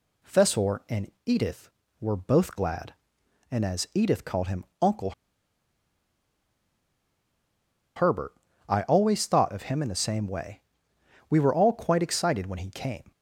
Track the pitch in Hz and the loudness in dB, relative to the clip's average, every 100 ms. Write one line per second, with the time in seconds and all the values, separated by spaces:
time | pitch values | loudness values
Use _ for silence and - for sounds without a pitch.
0 | _ _ _ 190 196 - 98 - _ 110 | _ _ _ 2 4 2 0 -2 _ -6
1 | 98 _ - 240 95 - - _ _ _ | -6 _ -2 0 0 -4 -20 _ _ _
2 | 110 101 - 143 180 - 87 87 - - | -4 -4 4 4 4 -2 -4 -4 -10 -18
3 | _ _ _ _ _ 120 98 92 - 196 | _ _ _ _ _ -2 -2 -2 -4 0
4 | 220 104 - 92 90 92 - _ 190 208 | 0 0 -2 -4 -2 -6 -8 _ 0 0
5 | - - _ _ _ _ _ _ _ _ | -6 -8 _ _ _ _ _ _ _ _
6 | _ _ _ _ _ _ _ _ _ _ | _ _ _ _ _ _ _ _ _ _
7 | _ _ _ _ _ _ _ _ _ - | _ _ _ _ _ _ _ _ _ 0
8 | 175 98 69 _ _ _ - 101 - 170 | 0 0 -8 _ _ _ -2 -2 4 4
9 | 214 214 - 160 110 104 - 139 135 92 | 4 0 2 2 2 -2 -6 -4 -4 -4
10 | - 110 101 92 - - _ _ _ _ | -2 -2 -4 -6 -8 -14 _ _ _ _
11 | _ _ _ 156 139 160 214 226 - 170 | _ _ _ 2 4 4 2 2 0 0
12 | 170 - 175 117 92 90 95 - 139 110 | 0 -2 0 -2 -4 -8 -10 -8 -8 -8
13 | - _ | -14 _